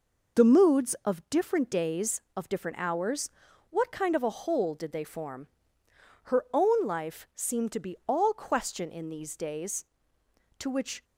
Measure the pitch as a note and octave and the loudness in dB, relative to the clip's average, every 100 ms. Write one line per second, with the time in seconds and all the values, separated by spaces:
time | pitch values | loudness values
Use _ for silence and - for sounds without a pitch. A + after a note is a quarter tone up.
0 | _ _ _ - A#3 D4 F#4 C#4 B3+ - | _ _ _ 6 8 10 8 6 0 -4
1 | - E3+ _ D#4 - F4+ B3+ F#3 E3 E3 | -4 -4 _ -2 0 -2 0 0 0 -2
2 | A3 - _ - - F#3+ E3+ D#3+ F3 E3+ | -4 -6 _ -10 -6 -6 -6 -6 -4 -2
3 | F#3+ C#4+ - _ _ _ _ F4+ B4+ - | -2 -4 -8 _ _ _ _ -4 -2 -2
4 | F#4+ D#4 A#3+ - - D#4+ F3 D3+ D#3+ D#3+ | 0 0 -2 -4 -2 0 0 -4 -8 -8
5 | D#3 E3 D3+ B2+ D3 _ _ _ _ _ | -8 -10 -10 -12 -16 _ _ _ _ _
6 | - _ - B3+ - C#4 G4+ A#4 C4+ E3 | -20 _ -2 -2 0 2 4 4 2 -2
7 | D#3+ - - - - A#3 A#3 G#3+ F3+ - | -6 -10 -20 -8 -4 -2 -2 -4 -8 -8
8 | - C#4+ G#4+ G#4+ - C4 - - E3 E3 | -2 2 2 0 -2 -2 -2 -8 -8 -8
9 | D#3+ D#3 D3+ - D#3 D3+ F#3 - - _ | -10 -10 -12 -8 -6 -6 -6 -8 -10 _
10 | _ _ _ _ _ _ C#4 C4 C4 - | _ _ _ _ _ _ -4 -4 -4 -12
11 | _ | _